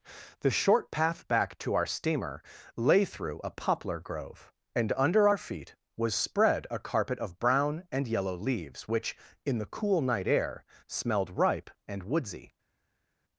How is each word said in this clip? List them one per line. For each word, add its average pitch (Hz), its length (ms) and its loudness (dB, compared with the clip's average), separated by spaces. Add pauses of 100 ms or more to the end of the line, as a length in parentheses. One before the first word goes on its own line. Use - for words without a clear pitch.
(380)
The 139 100 2
short 208 400 4
path 165 380 -2
back 107 320 0
to 110 160 0
our 87 100 4
steamer 90 560 -4 (340)
lay 160 300 4
through 80 380 -6
a 98 80 -4
poplar 98 480 -2
grove, 78 520 -8 (220)
and 117 200 0
under 185 360 4
our 202 80 4
feet - 400 -10 (220)
was 113 180 0
spread 165 540 0
a 117 80 -4
carpet 117 400 -2
of 98 220 -6
brown 143 500 2
and 135 160 0
yellow 98 300 0
leaves, 90 500 -4
which, - 320 -2 (260)
in 127 140 0
the 107 80 -2
cool 202 340 0
night 117 280 0
air, 98 360 0 (220)
smelled 101 440 -2
ripe 120 420 0 (160)
and 101 160 -6
woodsy. 104 480 -4 (880)